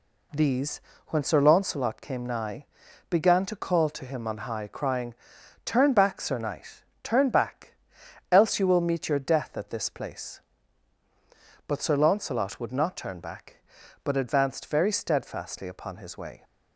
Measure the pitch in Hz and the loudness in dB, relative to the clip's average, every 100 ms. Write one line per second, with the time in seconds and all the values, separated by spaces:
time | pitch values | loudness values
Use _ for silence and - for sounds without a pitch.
0 | _ _ _ 147 151 127 143 - _ - | _ _ _ 0 0 0 -4 -8 _ -20
1 | _ 156 143 151 143 175 196 147 123 - | _ -4 2 4 6 6 2 -2 -4 -4
2 | - 127 123 120 107 110 - _ - - | -8 -6 -4 -4 -4 -8 -14 _ -20 -20
3 | _ 175 180 180 190 208 - 175 156 - | _ 2 4 4 2 -8 0 2 2 -2
4 | 127 131 113 110 117 110 104 - 139 127 | -8 -6 -4 -6 -6 -6 -6 -4 -2 -2
5 | 120 - - - - _ - 240 285 220 | -4 -10 -20 -20 -20 _ -2 2 4 4
6 | 196 - - 123 110 82 - - _ _ | 2 0 -6 -4 -4 -8 -14 -20 _ _
7 | - 240 277 165 113 _ - _ _ _ | 0 2 4 2 0 _ -20 _ _ _
8 | - - _ 185 220 - 185 180 170 170 | -20 -20 _ 6 6 2 4 4 2 -2
9 | - 143 135 160 - - - 110 - - | 0 -2 2 0 0 -10 -6 -6 -8 -8
10 | 104 - - - _ _ _ _ _ _ | -10 -10 -16 -16 _ _ _ _ _ _
11 | _ _ _ _ - _ - - - 143 | _ _ _ _ -20 _ -6 -4 0 4
12 | 151 208 - 123 98 - 117 127 175 - | 4 2 -2 -2 -2 -4 -6 -2 -2 -4
13 | 113 90 85 95 - _ _ - - - | -10 -8 -10 -12 -18 _ _ -20 -20 -8
14 | - 135 123 139 135 - - 151 196 202 | -4 -2 0 0 0 -4 -4 0 0 -2
15 | - 147 - 101 87 - 92 90 101 95 | -2 -2 -2 -10 -10 -10 -10 -10 -12 -10
16 | 90 - 82 60 _ _ _ | -14 -12 -12 -12 _ _ _